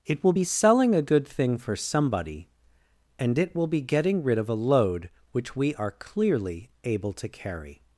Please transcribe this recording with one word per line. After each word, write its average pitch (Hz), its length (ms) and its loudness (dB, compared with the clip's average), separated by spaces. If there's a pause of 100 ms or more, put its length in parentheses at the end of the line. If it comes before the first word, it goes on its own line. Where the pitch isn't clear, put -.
It 151 180 -4
will 185 100 4
be 180 140 0
selling 233 500 4
a 160 80 2
good 147 240 2
thing 123 300 0
for 110 180 -4
somebody; 90 720 -2 (680)
and 120 180 0
it 175 180 -2
will 165 120 -2
be 156 140 -2
getting 151 420 0
rid 120 160 2
of 110 100 -4
a 113 60 -2
load 110 560 2 (220)
which 123 240 -6
we 143 180 -2
are 104 160 -4
clearly 110 800 -2 (140)
able 104 300 -2
to - 140 -10
carry. 78 540 -12 (140)